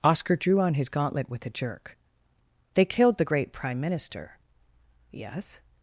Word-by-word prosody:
Oscar 160 +4 +5
drew 185 +3 +3
on 180 -3 +2
his 140 -3 0
gauntlet 145 -2 -2
with 120 +1 -9
a - - -6
jerk. 120 -1 -8 0.8
"They 190 - +6
killed 240 +2 +4
the 165 - +2
great 150 -4 -1
prime 130 -2 -6
minister 165 +1 -3 0.7
yes?" - - -8
150 Hz, 155 wpm, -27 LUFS, 130-180 Hz, 0.8 s, They